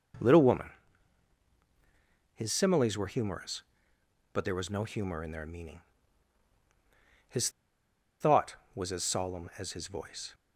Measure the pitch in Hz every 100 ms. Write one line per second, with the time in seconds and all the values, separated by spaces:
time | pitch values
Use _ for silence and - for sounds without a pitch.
0 | _ - 104 165 131 98 - - _ _
1 | _ _ _ _ _ _ _ _ _ _
2 | _ _ _ _ 110 - 196 170 120 104
3 | 95 131 104 87 - - _ _ _ _
4 | _ _ _ 101 101 92 90 101 107 113
5 | 98 80 80 80 78 85 82 80 _ _
6 | _ _ _ _ _ _ _ _ _ _
7 | _ _ _ 123 - - _ _ _ _
8 | _ _ 156 143 - - _ - 92 90
9 | - 95 92 90 85 - 95 92 - -
10 | - - - - _